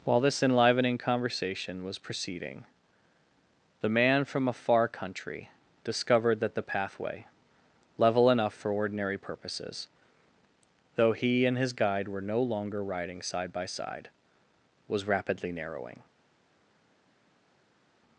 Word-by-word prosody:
While 120 Hz, -, +4 dB
this 140 Hz, +2 st, +2 dB
enlivening 125 Hz, -1 st, +5 dB
conversation 120 Hz, -7 st, -2 dB
was 95 Hz, +1 st, -7 dB
proceeding, -, -, -7 dB, 1.2 s
the 105 Hz, -, 0 dB
man 130 Hz, +5 st, +5 dB
from 130 Hz, 0 st, -1 dB
a 125 Hz, -, +1 dB
far 115 Hz, 0 st, +3 dB
country 95 Hz, -4 st, -10 dB, 0.3 s
discovered 115 Hz, -2 st, +3 dB
that 110 Hz, -1 st, -2 dB
the -, -, -3 dB
pathway, 95 Hz, 0 st, -5 dB, 0.7 s
level 120 Hz, +2 st, +7 dB
enough 110 Hz, -4 st, +2 dB
for 105 Hz, -, -4 dB
ordinary 100 Hz, -1 st, -2 dB
purposes, -, -, -9 dB, 1.1 s
though 115 Hz, -1 st, +5 dB
he 125 Hz, +3 st, +2 dB
and 125 Hz, 0 st, +3 dB
his 130 Hz, 0 st, 0 dB
guide 100 Hz, -5 st, 0 dB
were 100 Hz, -1 st, -6 dB
no 105 Hz, +4 st, -1 dB
longer 105 Hz, -4 st, -3 dB
riding 90 Hz, -2 st, -6 dB
side 90 Hz, 0 st, -5 dB
by 90 Hz, +1 st, -5 dB
side, -, -, -8 dB, 0.8 s
was 100 Hz, -2 st, -2 dB
rapidly 95 Hz, -3 st, -1 dB
narrowing. 80 Hz, -2 st, -9 dB
110 Hz, 120 wpm, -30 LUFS, 100-125 Hz, 1.2 s, level